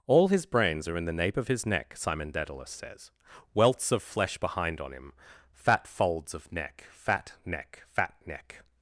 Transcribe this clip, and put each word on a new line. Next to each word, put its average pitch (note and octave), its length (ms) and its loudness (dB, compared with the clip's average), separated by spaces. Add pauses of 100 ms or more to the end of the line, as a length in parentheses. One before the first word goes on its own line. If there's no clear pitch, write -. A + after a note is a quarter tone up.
All E3+ 220 8
his F#2+ 160 2
brains E2 420 2
are E2 100 -2
in E2+ 80 -2
the E2 80 -2
nape E2+ 240 0
of B2+ 120 -4
his B2 180 -2
neck, G2+ 300 -2
Simon D#2 360 -4
Dedalus D2 380 -6
says. - 420 -16 (420)
Welts A#2 380 4
of A2+ 100 0
flesh - 360 -2
behind E2 440 -4
on C2+ 120 -10
him. C2 200 -16 (400)
Fat - 360 2
folds E2+ 460 -2
of - 180 -12
neck, D#2+ 400 -8
fat, - 420 -4 (100)
neck, - 420 -10
fat, - 280 -2 (100)
neck. - 380 -14 (200)